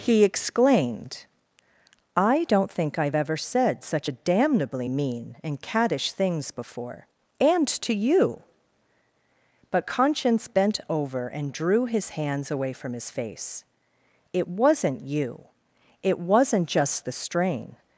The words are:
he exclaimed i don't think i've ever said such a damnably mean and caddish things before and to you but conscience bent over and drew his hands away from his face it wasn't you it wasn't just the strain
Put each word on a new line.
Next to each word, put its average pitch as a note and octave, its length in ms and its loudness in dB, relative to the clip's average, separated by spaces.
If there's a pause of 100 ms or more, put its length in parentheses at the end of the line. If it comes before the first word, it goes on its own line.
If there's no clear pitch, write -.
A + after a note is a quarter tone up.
he A3 220 6
exclaimed G3 1000 2 (880)
i A#3+ 300 4
don't G3 260 2
think D#3 260 -2
i've C#3+ 180 0
ever D3+ 240 0
said G#3+ 460 0
such - 260 -2
a D3 60 -2
damnably F3 760 0
mean B2 580 -4
and D3 180 -6
caddish A3 500 -2
things F3 400 -2
before - 560 -12 (320)
and D#4+ 280 2
to - 260 -4
you A3 500 2 (1300)
but F3+ 160 0
conscience B3+ 600 2
bent G3+ 320 2 (100)
over C3 380 -2
and D3 240 -6
drew G3 340 0
his A3+ 240 -2
hands C#3+ 400 -4
away C3+ 240 -2
from B2+ 200 -8
his A#2 160 -10
face - 540 -10 (680)
it F3 160 0
wasn't F#3 540 2
you C#3 440 -4 (560)
it F#3+ 180 0
wasn't F#3+ 480 2
just - 380 -2
the B2+ 60 -6
strain D3 640 -4 (220)